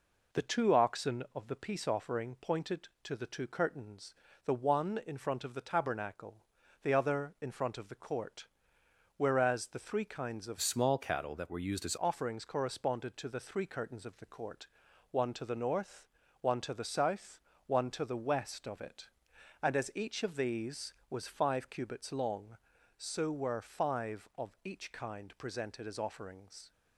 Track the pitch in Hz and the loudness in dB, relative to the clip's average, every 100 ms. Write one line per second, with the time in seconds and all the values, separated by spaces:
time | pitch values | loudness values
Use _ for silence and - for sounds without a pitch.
0 | _ _ _ - - - 226 135 117 - | _ _ _ -4 0 2 8 8 8 4
1 | 143 120 131 139 113 - - 202 - 110 | -2 -2 -4 -8 -6 -6 -4 -2 0 0
2 | - 120 117 127 - 160 - 175 - _ | 0 -2 -2 -8 0 0 0 -6 -6 _
3 | - 123 123 - 127 - 170 143 107 101 | -8 -6 -6 -6 -6 0 0 0 -12 -14
4 | - _ - - - 127 131 143 170 220 | -16 _ -20 -6 0 2 4 4 4 -2
5 | - 139 - 131 135 123 - 170 135 110 | -4 -4 -2 -2 -4 -8 0 2 2 -2
6 | 104 - 104 107 _ _ _ _ 143 135 | -4 -8 -14 -16 _ _ _ _ 4 4
7 | 139 143 143 - 139 - 127 117 104 120 | 4 0 -2 -8 -10 -2 -4 -4 -12 -14
8 | - 135 104 - - _ _ _ _ _ | -4 -4 -4 -12 -18 _ _ _ _ _
9 | _ - 139 131 127 123 - - - 208 | _ 2 6 8 6 4 -2 -10 -2 -2
10 | 214 - 123 113 104 107 - 120 127 135 | -2 -4 -4 -4 -6 -2 0 6 6 6
11 | - 71 73 76 87 87 92 98 85 - | 2 0 0 -6 -4 -2 0 0 -2 0
12 | 170 - 123 113 - 151 131 - 139 120 | 0 0 -4 -4 -4 -2 -2 0 0 0
13 | 123 - 135 120 - 196 190 - - 110 | -4 -6 -6 -6 -4 -4 -4 -4 -6 -6
14 | 117 - - - 110 - - _ _ _ | -12 -14 -18 -10 -10 -10 -18 _ _ _
15 | _ 135 123 117 117 117 120 175 196 - | _ 2 2 -2 -4 0 2 0 -2 -14
16 | - _ _ _ 131 123 131 117 110 - | -20 _ _ _ 2 2 -2 -4 -2 4
17 | 147 185 - - _ _ - 131 123 - | 4 2 -8 -20 _ _ 2 2 2 -2
18 | 123 123 120 143 - - - 101 - - | -2 -2 2 0 0 -10 -8 -8 -10 -12
19 | - _ _ - - - 147 135 131 - | -20 _ _ -20 -20 0 2 2 0 -2
20 | 220 - 208 139 127 113 113 147 - _ | -4 -2 -2 0 0 0 -4 -6 -12 _
21 | _ 123 - - 143 131 - - 120 120 | _ -6 -6 2 2 2 -2 -6 -6 -6
22 | - 135 120 101 107 117 _ _ _ _ | -6 -2 -2 -2 -10 -20 _ _ _ _
23 | - - 156 147 135 117 - - 147 127 | -6 0 0 0 0 -2 -4 0 2 2
24 | 110 107 - - 113 _ 95 95 - - | -2 -4 -10 -8 -8 _ -12 -10 -12 -8
25 | 117 104 101 - 123 117 107 - 107 104 | -8 -8 -12 -8 -6 -4 -6 -6 -8 -4
26 | 110 - 98 95 98 - - _ _ | -4 -6 -12 -12 -18 -20 -20 _ _